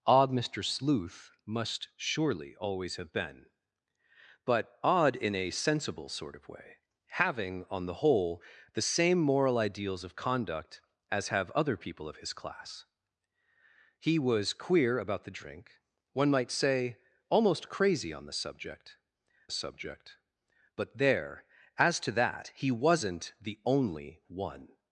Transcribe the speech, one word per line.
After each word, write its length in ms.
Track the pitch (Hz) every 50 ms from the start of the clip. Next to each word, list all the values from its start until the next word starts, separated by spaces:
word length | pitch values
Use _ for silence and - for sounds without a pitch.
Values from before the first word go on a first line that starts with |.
| _
Odd 240 | - 123 131 139 131
Mister 320 | 127 123 113 - - 104 92
Sleuth 640 | - - - 131 143 147 113 87 85 - - - - _ _ _
must 440 | 107 107 117 110 - - - - - _
surely 600 | - - - - 151 160 147 110 78 73 69 -
always 400 | - 107 101 95 92 92 85 -
have 180 | - 90 82 _
been, 360 | 110 90 76 67 64 - _ _ _ _ _ _ _ _ _ _ _ _ _ _ - - - - _ _
but 340 | - 120 110 104 - - _ -
odd 320 | 147 175 180 160 139 123
in 200 | - 110 104 101
a 160 | 95 92 87
sensible 580 | - - - 156 151 151 - - 80 80 73 69
sort 260 | - - - 71 71
of 140 | 73 _ -
way, 280 | - - - - - _ _ _ _ _ _ _
having 560 | - - 180 185 147 120 98 92 92 90 92 _
on 160 | 98 92 90
the 160 | 90 87 -
whole 400 | 147 156 135 104 90 85 85 - - - - - - _ _
the 80 | 110
same 380 | 107 - - - 170 175 180 180
moral 400 | 160 143 135 139 135 131 123 117
ideals 440 | 110 101 90 101 101 98 95 90 90
of 120 | 90 -
conduct 680 | - - 127 127 127 113 87 82 78 82 _ - - _ _ _ _ _ _
as 160 | - 101 98
have 240 | - 117 98 95 92
other 260 | - 139 160 147 113
people 320 | - - 90 80 - 78 78
of 80 | -
his 160 | - - - -
class. 520 | - - 80 - - - - - - - _ _ _ _ _ _ _ _ _ _ _ _ _ _ _ _ _ _ _ _ _ _ _
He 180 | - 151 165
was 360 | 160 135 123 117 107 101 - -
queer 440 | - - - 185 175 131 117 123
about 260 | 123 101 98 101 92 -
the 140 | 104 92
drink, 420 | - - 73 71 85 110 - _ _ _ _ _ _ _ _ _
one 180 | 127 139 143
might 180 | 139 131 123 -
say 480 | - - - 139 135 131 123 123 117 _ _ _ _ _ _ _
almost 400 | 165 208 233 202 156 - - -
crazy 420 | - - 196 202 180 123 95 82
on 140 | 78 69 71
the 80 | 69 -
subject 640 | - - 78 67 - - 80 71 - _ - - _ _ _ _ _ _ _ _ _ _ -
subject, 680 | - - - 71 - - - 78 69 _ _ - - _ _ _ _ _ _ _ _ _ _ _ _
but 240 | - 104 - _ 113
there, 460 | 139 139 120 90 73 71 71 - - _ _ - - _ _ -
as 220 | 139 170 165 -
to 100 | - 131
that, 400 | 104 110 120 104 - - - -
he 180 | _ - 139 135
wasn't 640 | 123 110 127 160 170 156 113 95 87 82 - - - _
the 200 | - 110 101 _ _
only 540 | 117 135 143 131 104 80 76 71 73 85 _ _
one! 460 | _ 87 90 98 85 71 67 65 62 - _ _ _